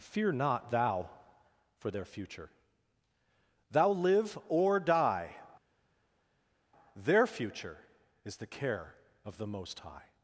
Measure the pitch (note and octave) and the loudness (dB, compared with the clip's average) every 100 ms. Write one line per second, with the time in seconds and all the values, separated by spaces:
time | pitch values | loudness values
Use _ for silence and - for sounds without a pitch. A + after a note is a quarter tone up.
0 | - G#3 G#3+ C3 C#3+ A#2+ A2 A#2 A#2+ F#2 | -4 0 0 2 2 0 0 2 2 0
1 | F2 - - _ _ _ _ _ A2+ G2 | -4 -14 -20 _ _ _ _ _ -6 -6
2 | F#2 - F#2+ - D#2 _ _ _ _ _ | -10 -12 -12 -14 -18 _ _ _ _ _
3 | _ _ _ _ _ _ _ C3+ F#3+ F#3+ | _ _ _ _ _ _ _ 2 4 4
4 | F3+ G3 G#3+ D3+ - E3 F#3+ G3 D#3+ E3 | 4 4 2 -10 0 2 4 2 2 4
5 | C#3 F#2 E2+ - - - _ _ _ _ | 4 0 -6 -14 -20 -20 _ _ _ _
6 | _ _ _ _ _ _ _ _ _ - | _ _ _ _ _ _ _ _ _ -6
7 | G2+ G3+ G#3+ - G#2+ - F#2 D2+ - _ | 2 4 4 0 -6 -6 -14 -16 -20 _
8 | _ _ G#2 - A2 - C#3 G2+ D#2 - | _ _ -14 -12 -14 -6 -4 -4 -8 -20
9 | _ _ G#2+ G2 G#2+ G2+ F2+ - F2 C#2+ | _ _ -16 -10 -8 -8 -10 -14 -16 -18
10 | - _ | -20 _